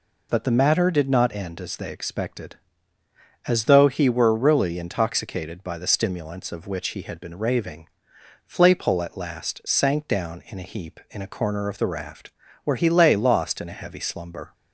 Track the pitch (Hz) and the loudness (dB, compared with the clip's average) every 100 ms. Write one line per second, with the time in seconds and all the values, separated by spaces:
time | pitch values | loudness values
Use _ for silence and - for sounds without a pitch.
0 | _ _ _ 113 - 120 139 156 180 160 | _ _ _ -2 2 2 4 4 2 2
1 | 135 131 120 104 90 85 90 - 90 78 | 2 2 2 -2 -8 -8 -10 -8 -10 -8
2 | - - 90 - 80 - _ _ _ _ | -8 -6 -6 -8 -16 -16 _ _ _ _
3 | _ _ _ _ - 117 - 139 143 139 | _ _ _ _ -2 -2 6 8 8 4
4 | 135 120 113 110 135 147 90 87 85 - | 2 4 2 4 2 2 0 -2 -6 -2
5 | 113 - 113 90 80 87 92 85 90 - | -2 -2 -6 -8 -8 -10 -8 -8 -4 0
6 | 104 90 78 90 - 87 101 95 - 98 | 0 -4 -8 -12 -10 -10 -6 -6 -6 -8
7 | - 82 87 87 113 127 98 78 80 _ | -10 -12 -12 -6 -2 -2 -4 -14 -18 _
8 | _ _ - _ _ - 180 180 - 90 | _ _ -20 _ _ 6 6 6 2 0
9 | 85 - 87 82 - - - - 139 151 | -2 -6 -8 -8 -10 -10 -4 0 2 0
10 | - 101 85 85 - 95 92 110 82 - | -2 -2 -2 -10 -10 -12 -8 -8 -10 -14
11 | _ 101 95 - 107 104 101 101 107 80 | _ -10 -10 -4 -2 -2 -4 -2 -4 -4
12 | 76 78 - _ _ _ - 123 165 170 | -10 -16 -20 _ _ _ -4 0 2 6
13 | 165 104 123 101 80 - 87 85 82 82 | 6 6 4 2 0 -6 -8 -10 -12 -10
14 | - 90 85 78 76 _ _ | -10 -8 -10 -10 -12 _ _